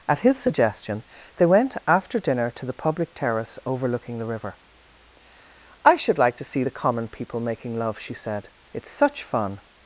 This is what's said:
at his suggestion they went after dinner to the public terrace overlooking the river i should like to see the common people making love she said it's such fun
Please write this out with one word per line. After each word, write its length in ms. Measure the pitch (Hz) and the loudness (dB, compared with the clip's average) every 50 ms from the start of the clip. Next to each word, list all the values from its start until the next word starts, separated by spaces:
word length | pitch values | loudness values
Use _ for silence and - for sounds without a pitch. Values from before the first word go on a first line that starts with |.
| _ | _
at 120 | - 143 - | 0 0 4
his 180 | - 247 269 | 4 4 4
suggestion 640 | - - - 156 - 120 107 - - - - 104 107 - - - - - - - | 4 0 0 2 4 2 2 2 -4 -6 -6 -6 -6 -8 -14 -20 -20 -20 -20 2
they 80 | - 180 | 2 6
went 320 | 170 185 208 254 262 - - - | 6 6 6 6 2 -2 -4 2
after 320 | - 165 190 - - - 220 | 4 4 4 2 -2 -6 -2
dinner 300 | - 156 131 123 120 120 | 0 0 0 0 0 -2
to 140 | - - - | -4 -6 -8
the 80 | 123 - | -8 -8
public 400 | - - 160 156 170 170 - - | -2 -2 -2 0 0 -4 -6 -4
terrace 460 | - 147 127 113 110 110 - - - - | -2 -2 0 0 0 -2 -4 -10 -8 -4
overlooking 520 | 127 131 123 131 123 120 120 - - 120 | -4 -4 -2 0 -2 -2 -2 -4 -8 -8
the 80 | 113 113 | -6 -4
river 320 | 113 117 110 - 101 - - _ - - - - - - - - - - - - - - - - - - - - - - - - | -4 -6 -6 -6 -10 -12 -12 _ -20 -20 -20 -20 -20 -20 -20 -20 -20 -20 -20 -20 -20 -20 -20 -20 -20 -20 -20 -20 -20 -20 4 4
i 120 | 285 349 | 4 4
should 220 | - - - 160 | 6 2 0 2
like 200 | 139 127 123 123 | 4 2 2 2
to 60 | - 135 | -2 -8
see 200 | - - 143 | -4 -2 -2
the 100 | 127 131 | -2 -2
common 380 | - - - 131 120 117 113 110 | -4 -2 -2 0 0 0 -4 -8
people 320 | - - 120 - - 117 | -8 -12 -12 -8 -6 -6
making 380 | 117 120 113 - - 120 117 113 | -4 -4 -6 -6 -8 -6 -4 -4
love 200 | 113 113 107 - | -4 -4 -4 -6
she 160 | - - 117 | -10 -10 -10
said 340 | - - 117 104 104 - - - - - - | -8 -6 -6 -6 -6 -8 -12 -20 -20 -20 -14
it's 180 | - - - - | -14 -10 -8 -6
such 320 | - - 285 277 285 - | 0 2 2 2 2 -6
fun 380 | - - - 117 104 98 98 98 - _ _ _ - | -8 -4 -2 -2 -2 -2 -6 -10 -16 _ _ _ -20